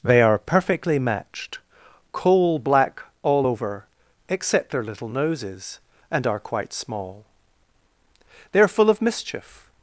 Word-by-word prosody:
They 120 -1 +7
are 110 -2 +5
perfectly 170 - +1
matched 115 -6 -5 0.5
coal 180 -3 +3
black 135 -2 +2 0.2
all 140 -3 +2
over, 105 -5 -4 0.4
except - - 0
their - - -3
little 110 +1 -10
noses, 125 - -5 0.3
and - - -2
are - - -1
quite - - -6
small. 100 0 -9 1.3
They 200 - +5
are 210 - +8
full 215 +2 +3
of 215 0 +4
mischief 235 0 -5
135 Hz, 130 wpm, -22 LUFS, 110-180 Hz, 1.3 s, are